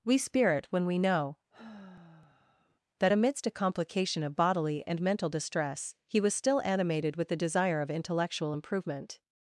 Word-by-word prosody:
We 250 +3 +5
spirit 255 - +2
when 180 -1 +1
we 180 0 0
know, 170 -6 +1 1.6
that 190 0 +5
amidst 245 +7 +2
a 230 - 0
complication 185 -3 -1
of 145 0 -5
bodily 160 -3 +1
and 170 0 -3
mental 185 -2 0
distress, 155 -2 -3
he 215 - +3
was 205 -1 +3
still 270 +5 +2
animated 165 -6 0
with 170 0 -3
the 170 - -1
desire 170 -1 +1
of 145 - -5
intellectual 165 0 -2
improvement. 150 -1 -6
175 Hz, 155 wpm, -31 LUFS, 155-190 Hz, 1.6 s, We